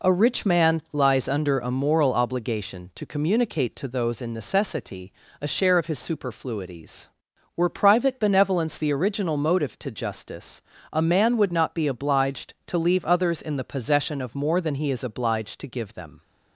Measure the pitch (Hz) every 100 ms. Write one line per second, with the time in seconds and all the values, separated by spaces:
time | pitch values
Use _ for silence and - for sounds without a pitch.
0 | 185 180 233 - 196 175 165 165 _ 147
1 | 139 135 127 147 147 139 123 127 143 160
2 | 139 110 120 127 113 110 101 92 90 -
3 | 147 147 151 226 240 - 123 - 127 127
4 | 120 117 117 113 - 196 214 139 - 92
5 | 92 _ - - 147 - 185 180 160 147
6 | - 160 131 - 131 110 90 87 80 -
7 | - _ _ _ _ - 175 - 202 226
8 | 262 - 208 196 196 180 160 - 151 139
9 | 190 202 180 147 151 180 143 - 139 110
10 | 110 - - 87 - - _ - - 156
11 | 165 180 220 240 196 175 160 - 147 127
12 | 143 139 135 139 - - - 170 165 180
13 | - 175 175 160 - 143 127 139 117 147
14 | - 143 123 139 143 175 160 139 151 127
15 | 120 117 117 110 110 - 131 123 104 -
16 | 82 73 _ _ _